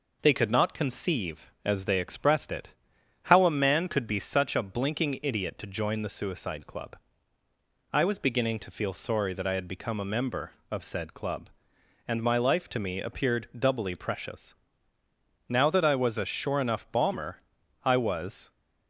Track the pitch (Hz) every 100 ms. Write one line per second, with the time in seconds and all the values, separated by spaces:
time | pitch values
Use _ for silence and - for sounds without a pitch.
0 | _ _ 151 127 107 120 - - 139 -
1 | - 147 90 - - _ 107 101 95 95
2 | 90 - 143 151 - 85 - _ _ _
3 | _ _ - 185 180 147 139 151 180 156
4 | 113 104 - 143 143 135 98 120 139 151
5 | 151 131 139 113 90 - 101 95 107 110
6 | 107 - 101 90 95 76 - 90 82 -
7 | _ _ _ _ _ _ _ _ _ 143
8 | 180 202 135 120 113 113 - - 101 92
9 | - 110 101 92 92 95 90 92 - 107
10 | 98 110 131 87 78 _ _ 101 - 92
11 | 80 - 95 80 - _ _ _ _ _
12 | - 117 117 120 123 175 - 120 98 92
13 | - - 131 120 - 120 131 131 98 90
14 | - 104 - - - - _ _ _ _
15 | _ _ _ _ _ 120 147 185 160 135
16 | 123 107 98 - 143 139 123 110 - 117
17 | 160 120 78 - _ _ _ _ 135 127
18 | 113 85 90 - - _ _ _